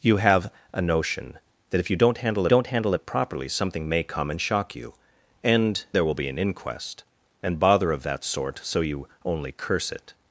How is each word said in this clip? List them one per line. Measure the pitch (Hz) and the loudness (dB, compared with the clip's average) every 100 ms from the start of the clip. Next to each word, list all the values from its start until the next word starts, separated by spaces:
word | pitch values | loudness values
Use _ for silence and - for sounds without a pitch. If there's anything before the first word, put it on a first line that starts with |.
You | 113 104 | 4 6
have | 104 95 101 - _ | 6 6 2 -14 _
a | - | -4
notion | 87 80 - - - - _ _ _ | 2 2 0 -6 -10 -16 _ _ _
that | 90 | -2
if | - | 0
you | |
don't | 90 120 117 | 4 4 2
handle | 117 104 87 | -2 0 4
don't | 123 123 | 4 4
handle | 123 107 | -2 0
it | 90 - | -2 -2
properly | - 127 76 67 | -4 -4 -6 -6
something | - 95 85 78 | -4 -4 -4 -2
may | 82 | -2
come | 78 76 76 | -2 -4 -4
and | 80 | -4
shock | - 104 101 | -2 -2 -4
you, | - 117 _ _ _ _ _ | -10 -14 _ _ _ _ _
and | 120 113 110 101 - | 2 2 2 -2 -2
there | 95 | 0
will | 80 | 2
be | 69 69 | 0 -4
an | 67 | -2
inquest, | 98 90 - 58 - - _ _ _ _ | -4 -4 -10 -10 -12 -16 _ _ _ _
and | 95 82 | -6 2
bother | 92 101 90 | 4 4 2
of | 76 | -2
that | 73 69 | -4 -6
sort, | - - 67 - | -6 -6 -6 -8
so | - 90 | -4 -2
you | 80 71 67 _ | -2 -4 -10 _
only | - 80 69 | -6 -4 -6
curse | - - 90 - | -10 -4 -2 -2
it. | - - - _ | -10 -14 -20 _